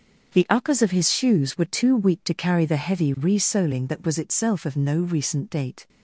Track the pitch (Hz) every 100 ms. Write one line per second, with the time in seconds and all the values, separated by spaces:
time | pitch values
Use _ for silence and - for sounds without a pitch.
0 | _ _ _ 180 175 233 - 285 208 185
1 | 165 - 262 196 135 - 165 - 247 254
2 | 190 175 - 165 180 175 160 151 151 185
3 | 147 131 160 202 - 208 170 127 131 156
4 | 165 160 147 - 226 196 156 143 143 156
5 | 175 165 - 143 196 156 127 - - _